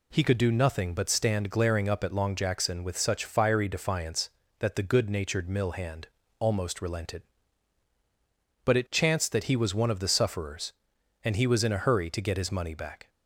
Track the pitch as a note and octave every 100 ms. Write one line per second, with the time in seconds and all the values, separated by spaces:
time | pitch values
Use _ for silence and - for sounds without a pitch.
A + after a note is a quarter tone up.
0 | _ - C#3+ A#2 A#2+ A2+ C3+ - F2+ F2
1 | G2 - A#2 G#2+ G2+ A2 A2+ A2 G2+ G#2
2 | F#2 G2+ G2 F#2+ F#2+ F#2 - F2 F2+ -
3 | - G#2 - - G#2+ A2 G2+ F#2 - F#2
4 | D#2+ D#2+ - _ _ _ G#2+ - F#2+ B2+
5 | G#2+ G2+ G2 G2 F2 G2 F#2+ E2 E2+ D#2+
6 | D#2+ _ _ _ A2 G#2 F2+ - F2+ E2+
7 | E2 E2+ _ _ _ _ _ _ _ _
8 | _ _ _ _ _ _ - B2 B2 -
9 | E3 D#3+ - - - C3 A2 G2+ A#2 G2
10 | F#2+ - G#2 - D2+ D#2 - _ _ _
11 | _ _ A#2 G2+ B2+ A#2+ A2+ G2 - A2+
12 | E2 - G2+ F#2+ F2+ F#2+ E2+ D#2+ D2+ -
13 | - _